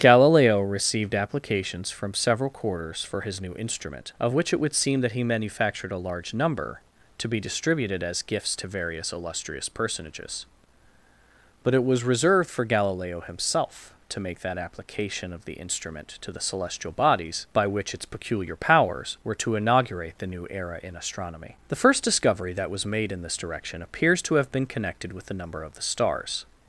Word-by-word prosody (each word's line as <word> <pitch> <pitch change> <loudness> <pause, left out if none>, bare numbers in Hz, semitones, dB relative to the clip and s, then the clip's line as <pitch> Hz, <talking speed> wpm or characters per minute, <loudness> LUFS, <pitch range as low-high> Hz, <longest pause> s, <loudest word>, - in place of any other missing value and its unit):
Galileo 125 -3 +10
received 100 +2 +1
applications 100 -4 -2
from 100 -1 -7
several 120 +5 +3
quarters 85 -11 -5
for 100 - -5
his 100 -3 -6
new 90 -2 -9
instrument, 110 - -7
of 120 +1 +1
which 165 +5 +2
it - - +3
would 150 -1 0
seem 135 -3 +4
that 120 -2 +1
he 125 +1 -2
manufactured 110 -3 -1
a 90 -1 -5
large 90 -1 -6
number - - -1 0.4
to 115 - -3
be 115 -1 -1
distributed 110 - -1
as 85 0 -1
gifts - - -2
to 95 - -7
various 85 -4 -4
illustrious 85 -1 -5
personages. - - -5 1.2
But 125 - +2
it 130 -2 +6
was 125 -1 +2
reserved 170 +9 +5
for 125 - -1
Galileo 95 -6 0
himself - - -2 0.2
to 100 - -6
make 90 -3 -7
that 90 0 -5
application 90 +1 -6
of 85 - -15
the - - -12
instrument 80 -3 -6
to - - -9
the - - -12
celestial 90 -2 -3
bodies 80 0 +2
by 100 - +4
which 100 0 -3
its - - -8
peculiar - - -5
powers - - +4
were - - -3
to 115 -1 0
inaugurate 105 -7 +2
the 95 - -6
new 90 -1 -9
era 90 -4 -7
in 90 0 -12
astronomy. 85 -2 -8
The - - -3
first 265 +2 +6
discovery 90 - +3
that 95 0 -4
was 100 0 -2
made 105 -1 -1
in 90 -3 -7
this 85 - -3
direction 85 - -7
appears 170 - +3
to 160 - +1
have 140 -2 +4
been 135 0 -1
connected 110 -7 -6
with 90 -1 -13
the - - -8
number 85 -4 -9
of 75 - -12
the - - -9
stars. - - 0
100 Hz, 180 wpm, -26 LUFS, 90-120 Hz, 1.2 s, Galileo